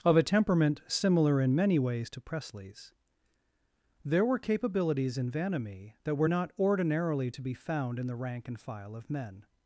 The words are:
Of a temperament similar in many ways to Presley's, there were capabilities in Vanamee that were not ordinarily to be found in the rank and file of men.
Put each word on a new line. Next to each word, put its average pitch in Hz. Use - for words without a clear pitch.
Of 165
a 160
temperament 170
similar 160
in 131
many 180
ways 120
to 117
Presley's, 104
there 165
were 247
capabilities 175
in 123
Vanamee 120
that 151
were 156
not 175
ordinarily 165
to 127
be 127
found 127
in 127
the 123
rank 123
and 117
file 107
of 113
men. 110